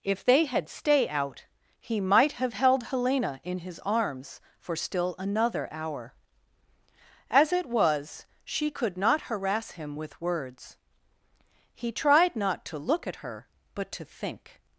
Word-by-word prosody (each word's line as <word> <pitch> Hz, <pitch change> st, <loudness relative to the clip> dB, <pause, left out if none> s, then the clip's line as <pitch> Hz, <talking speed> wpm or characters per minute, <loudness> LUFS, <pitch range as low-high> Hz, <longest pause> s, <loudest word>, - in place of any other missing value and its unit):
If 195 Hz, 0 st, -1 dB
they 270 Hz, +6 st, +6 dB
had 245 Hz, -, -2 dB
stay 295 Hz, -2 st, +3 dB
out, 140 Hz, -3 st, -4 dB, 0.3 s
he 225 Hz, -2 st, -3 dB
might 205 Hz, +9 st, +5 dB
have 250 Hz, -1 st, -2 dB
held 260 Hz, +3 st, +4 dB
Helena 250 Hz, -, -1 dB
in 180 Hz, +2 st, -4 dB
his 175 Hz, -1 st, -10 dB
arms 195 Hz, -, -2 dB, 0.2 s
for 170 Hz, -, -5 dB
still 180 Hz, +1 st, -2 dB
another 210 Hz, +5 st, -1 dB
hour. 155 Hz, -6 st, -7 dB, 1.2 s
As 290 Hz, +7 st, +6 dB
it 360 Hz, 0 st, +1 dB
was, 160 Hz, -, 0 dB, 0.2 s
she 300 Hz, 0 st, -1 dB
could 225 Hz, -10 st, -3 dB
not 225 Hz, +11 st, +3 dB
harass 215 Hz, 0 st, -2 dB
him 150 Hz, -4 st, -9 dB
with 155 Hz, 0 st, -9 dB
words. 155 Hz, -8 st, -5 dB, 1.0 s
He 235 Hz, -1 st, -5 dB
tried 300 Hz, +6 st, +5 dB
not 200 Hz, -4 st, -2 dB
to 155 Hz, -, -7 dB
look 300 Hz, -, -1 dB
at -, -, -5 dB
her, -, -, -10 dB, 0.3 s
but -, -, -6 dB
to -, -, -7 dB
think. -, -, -10 dB
200 Hz, 150 wpm, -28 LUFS, 165-255 Hz, 1.2 s, they